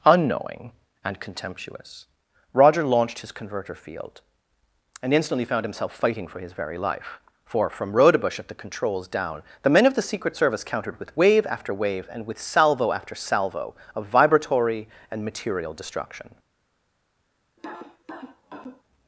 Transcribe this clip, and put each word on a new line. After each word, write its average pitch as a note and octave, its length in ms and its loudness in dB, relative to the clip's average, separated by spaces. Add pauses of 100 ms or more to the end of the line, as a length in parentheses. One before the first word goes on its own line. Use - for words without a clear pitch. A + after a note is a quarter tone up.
Unknowing A#2+ 680 2 (340)
and G2 140 -6
contemptuous, - 880 -14 (480)
Roger D3+ 280 8
launched A#2+ 360 2
his - 120 -14
converter G2 440 -10
field, - 460 -14 (840)
and B2+ 100 2
instantly D3 320 0
found A#2 180 -2
himself G#2 300 -6
fighting A2+ 340 -2
for - 120 -14
his F2+ 140 -12
very E2+ 260 -8
life. - 400 -6 (260)
For G#2 240 -2
from G2 240 -6
Rodebush A2+ 460 4
at - 80 -16
the - 80 -14
controls G2 520 -6
down, E2+ 360 -6 (180)
the - 80 2
men F3+ 160 6
of C4 80 4
the B3 80 -2
Secret - 340 -6
Service B2 280 0
countered G#2+ 360 -8
with - 160 -12
wave G#3 300 4
after - 260 -6
wave G2 400 -4
and A2+ 140 -10
with A2 140 -10
salvo C3 540 2
after F#2 200 -8
salvo F2 600 -4 (180)
of G#2+ 140 -8
vibratory B2 840 4 (220)
and A2 120 -6
material F#2+ 500 -6
destruction. - 600 -12 (2750)